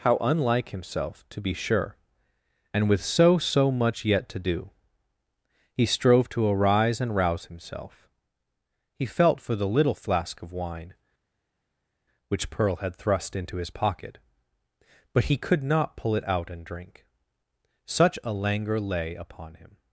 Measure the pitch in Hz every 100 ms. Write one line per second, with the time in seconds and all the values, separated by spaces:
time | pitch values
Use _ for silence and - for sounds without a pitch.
0 | 127 120 117 165 123 120 - 92 - 85
1 | 71 - _ - 98 90 - 107 92 -
2 | _ _ _ _ _ _ _ 104 104 101
3 | - - 170 175 - 143 139 127 117 -
4 | 107 98 - 98 92 82 95 _ _ _
5 | _ _ _ _ _ _ _ - 117 -
6 | 127 123 123 - 107 98 98 104 113 113
7 | 123 101 90 85 - 85 - - - _
8 | _ _ _ _ _ _ _ _ _ _
9 | 131 - 170 - - 104 98 120 151 110
10 | - 90 82 - 87 90 87 85 85 -
11 | _ _ _ _ _ _ _ _ _ _
12 | _ _ _ 98 - - 104 87 95 -
13 | - 95 - 98 90 90 87 - 104 95
14 | - - _ _ _ _ _ _ _ _
15 | _ 127 - 143 - 160 135 160 - -
16 | 113 107 98 92 85 85 85 87 90 -
17 | _ _ _ _ _ _ _ _ - -
18 | 165 - 120 101 101 104 107 110 101 87
19 | 82 85 85 - 80 82 - 104 _